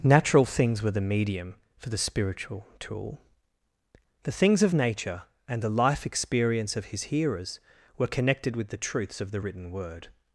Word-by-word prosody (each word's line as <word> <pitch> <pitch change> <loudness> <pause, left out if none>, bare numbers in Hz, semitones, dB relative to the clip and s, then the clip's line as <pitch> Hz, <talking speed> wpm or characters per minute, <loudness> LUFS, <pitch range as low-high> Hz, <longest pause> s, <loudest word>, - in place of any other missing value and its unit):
Natural 145 0 +8
things 115 -3 +1
were 110 -1 0
the 105 - -1
medium 100 -2 -2 0.2
for - - -11
the 110 - -4
spiritual; 100 -2 -3
tool - - -9 1.0
the - - -3
things 205 +2 +5
of 200 -4 +5
nature 105 - 0 0.2
and 120 -3 -4
the 110 - 0
life 120 +6 +2
experience 115 -4 0
of 105 -3 -5
His 105 -2 -6
hearers 145 - -2 0.4
were - - +1
connected 130 -1 0
with 110 -2 -5
the 125 - -8
truths 100 - -4
of 100 +1 -7
the 105 - -3
written 90 -3 -8
word. 85 -3 -10
110 Hz, 170 wpm, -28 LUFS, 95-130 Hz, 1.0 s, Natural